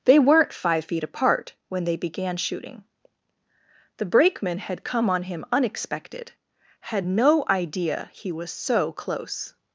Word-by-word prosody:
They 265 +4 +9
weren't 295 +3 +6
five 165 -2 0
feet 165 0 -4
apart 255 +11 0
when 185 -2 -3
they 170 -1 0
began 175 +2 -4
shooting. 205 +4 -5 1.1
The 215 - -2
brakeman 195 - +3
had 185 -2 -7
come 230 -3 0
on 180 -1 +1
him 180 -3 -7
unexpected, 465 - -2 0.5
had 200 -5 -3
no 260 - +4
idea 175 -2 -1
he 190 - -7
was 170 0 -6
so - - 0
close." - - -6
185 Hz, 140 wpm, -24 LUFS, 175-255 Hz, 1.1 s, They